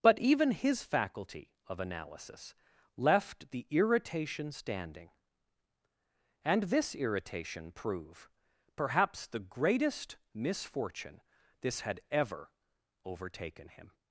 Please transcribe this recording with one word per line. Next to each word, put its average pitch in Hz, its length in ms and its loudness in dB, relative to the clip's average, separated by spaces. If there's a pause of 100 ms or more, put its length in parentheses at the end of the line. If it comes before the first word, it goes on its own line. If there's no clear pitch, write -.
But 220 180 10
even 277 320 6
his 262 320 0
faculty - 680 -2 (140)
of 92 120 -4
analysis 82 760 -8 (420)
left 160 540 0
the 120 180 -8
irritation 156 800 0
standing, 85 640 -8 (1300)
and 196 200 4
this 247 300 0
irritation 90 800 -4
prove 85 560 -6 (480)
perhaps 156 500 0
the - 120 -6
greatest 196 800 -2 (180)
misfortune 110 840 -6 (400)
this 127 200 -4
had 101 200 -4 (100)
ever 98 420 -2 (520)
overtaken 85 640 -8
him. 85 240 -20 (180)